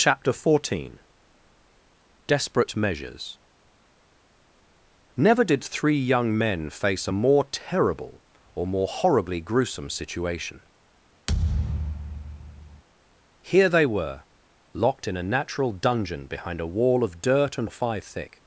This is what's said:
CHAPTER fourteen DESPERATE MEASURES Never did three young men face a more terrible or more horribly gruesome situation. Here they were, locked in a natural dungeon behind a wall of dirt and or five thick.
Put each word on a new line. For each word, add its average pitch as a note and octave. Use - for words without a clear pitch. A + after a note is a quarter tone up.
CHAPTER C3+
fourteen D#2+
DESPERATE -
MEASURES D2+
Never A3+
did D#3
three D3+
young B2
men F#2+
face G2
a G2
more B2+
terrible D#2
or E2+
more F#2+
horribly F#2
gruesome G#2
situation. -
Here F#3+
they E3
were, E2
locked A2
in F#2
a F2+
natural C3
dungeon F#2
behind E2
a E2
wall B2
of E2+
dirt C3+
and A2
or G2+
five A2+
thick. -